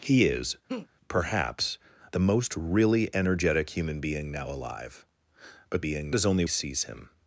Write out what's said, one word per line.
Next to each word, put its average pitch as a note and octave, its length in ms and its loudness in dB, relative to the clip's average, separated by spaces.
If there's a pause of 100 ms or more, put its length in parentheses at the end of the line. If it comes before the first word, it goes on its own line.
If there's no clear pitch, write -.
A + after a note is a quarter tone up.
He B2+ 240 6
is, B1+ 320 -2 (500)
perhaps, E2 720 -2 (340)
the F2 60 -2
most G2+ 380 2
really G#2+ 580 2
energetic F2+ 540 2
human D#2 320 -4
being D2+ 320 -4
now C#2 180 -6
alive, A#1+ 540 -10 (640)
but F2+ 140 0
being D2+ 340 -2
is G#2 100 0
only F#2 220 4
sees - 380 -4
him. - 260 -14 (160)